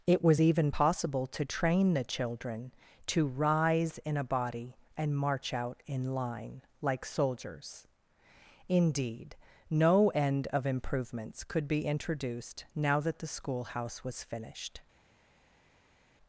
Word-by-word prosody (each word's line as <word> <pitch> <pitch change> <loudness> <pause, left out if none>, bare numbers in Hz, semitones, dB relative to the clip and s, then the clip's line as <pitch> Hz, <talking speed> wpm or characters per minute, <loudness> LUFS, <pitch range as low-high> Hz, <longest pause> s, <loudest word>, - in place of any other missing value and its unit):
It 180 0 +5
was 160 -2 +7
even 160 -2 +5
possible 145 -3 +2
to 145 +3 -4
train 175 +6 +3
the 135 - +1
children 120 0 -5 0.4
to 160 -3 +3
rise 155 +4 +2
in 150 -1 -3
a 140 - -1
body 125 -1 -3 0.2
and 150 -2 0
march 140 -2 -1
out 120 0 -4
in 130 -2 -3
line, 125 0 -6 0.2
like 135 -3 -1
soldiers. 135 -5 -4 0.8
Indeed, 145 -10 +1 0.3
no 165 +7 +7
end 140 -2 +1
of 140 0 -1
improvements 125 -3 -4
could 160 -4 -2
be 150 0 0
introduced 140 -5 -4
now 145 -1 +3
that 160 +1 -3
the 160 - -7
schoolhouse 125 -5 -6
was 130 -1 -7
finished. 115 -1 -9
140 Hz, 125 wpm, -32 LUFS, 125-155 Hz, 0.8 s, was